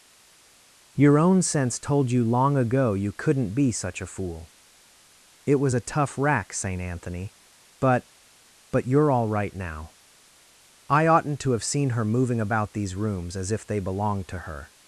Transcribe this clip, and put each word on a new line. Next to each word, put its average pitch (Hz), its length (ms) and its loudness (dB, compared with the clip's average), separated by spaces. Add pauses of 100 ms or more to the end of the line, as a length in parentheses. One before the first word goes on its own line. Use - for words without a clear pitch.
(1000)
Your 143 200 8
own 180 240 6
sense 131 360 0
told 143 320 0
you 120 140 2
long 127 320 2
ago 123 380 2
you 101 180 -2
couldn't 135 380 -2
be 131 200 2
such - 300 -8
a 92 60 -8
fool. 85 480 -10 (920)
It 139 120 4
was 135 180 2
a 123 60 0
tough - 400 -4
rack, 135 340 0
Saint 92 260 -6
Anthony, 90 540 -10 (460)
but 127 280 2 (640)
but 123 160 -2
you're 143 240 2
all 120 180 2
right 104 280 -2
now." 80 380 -10 (920)
"I 151 200 4
oughtn't 156 320 2
to 131 140 0
have 110 100 -2
seen 135 340 -2
her 113 80 0
moving 120 340 0
about 107 340 -2
these 98 220 -4
rooms 95 400 -4
as 95 140 -6
if 107 160 -2
they 104 140 -2
belonged 98 480 -4
to 87 180 -10
her. 73 260 -14 (160)